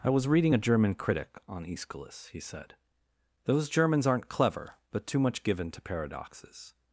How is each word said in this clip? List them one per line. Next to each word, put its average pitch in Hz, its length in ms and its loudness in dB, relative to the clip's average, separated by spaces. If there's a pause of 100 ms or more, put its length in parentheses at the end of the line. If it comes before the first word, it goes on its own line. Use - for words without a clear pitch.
"I 131 60 2
was 131 180 2
reading 160 280 6
a 117 60 4
German 107 360 4
critic - 420 -4 (120)
on 90 160 -10
Aeschylus," 78 640 -12
he 80 100 -12
said. - 360 -14 (720)
"Those 143 240 0
Germans 156 380 2
aren't 127 220 0
clever, - 460 0 (160)
but - 160 -6
too 139 120 -2
much 127 240 0
given 87 300 -2
to - 80 -16
paradoxes. - 920 -10 (200)